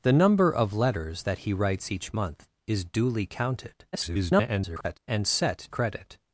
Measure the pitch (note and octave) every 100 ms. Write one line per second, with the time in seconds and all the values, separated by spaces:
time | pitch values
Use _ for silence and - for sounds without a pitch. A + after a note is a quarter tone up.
0 | C3 C#3 G3 G3+ F3+ - A2 G#2+ B2+ G2
1 | D#2+ F2+ - F#2 G#2+ F#2+ G2+ F#2+ - F#2+
2 | - A2 F#2 D2 - _ - G#2+ F2 A2+
3 | B2 A2 F#2+ - B2 B2 - _ - -
4 | - F2+ F2 F#3+ - G2+ F#2 E2 E2+ -
5 | - G#2+ G2+ - D#3 - - - A#2 -
6 | - - _